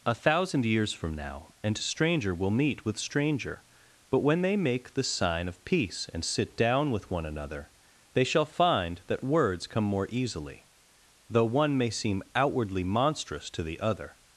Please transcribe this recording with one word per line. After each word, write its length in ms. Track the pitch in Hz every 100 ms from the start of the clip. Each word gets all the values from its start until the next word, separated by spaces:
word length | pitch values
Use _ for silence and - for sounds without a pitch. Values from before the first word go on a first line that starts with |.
"A 120 | -
thousand 500 | 117 156 160 185 151
years 280 | 113 110 107
from 200 | - 82
now 400 | 78 71 69 - _
and 160 | 107 107
stranger 560 | - - 160 170 98
will 160 | 87 95
meet 340 | 113 147 107
with 140 | 110 107
stranger, 640 | - 147 147 139 104 76 _ - - - _
but 120 | 131
when 200 | 135 170
they 160 | 185 208
make 380 | 156 123 -
the 80 | -
sign 440 | 131 - 90 82 90
of 160 | -
peace 460 | - 180 95 - -
and 140 | 85
sit 320 | - - 107 -
down 320 | 117 131 151
with 220 | 107 -
one 120 | 90
another, 460 | 80 76 73 73 71 _ - _ _
they 80 | -
shall 220 | 127 160
find 560 | 151 - 175 131 85 87 -
that 140 | 110
words 460 | 131 160 117 87 -
come 160 | 113
more 240 | 104 98 98
easily, 580 | 120 123 85 71 67 _ _ _ _ _ _ -
though 140 | 110
one 320 | 117 127 151 135
may 140 | 120
seem 340 | - 110 98 - 123
outwardly 480 | 139 123 107 95
monstrous 680 | 90 110 143 151 - 73 -
to 140 | -
the 160 | 80 82
other. 380 | 107 87 76 - _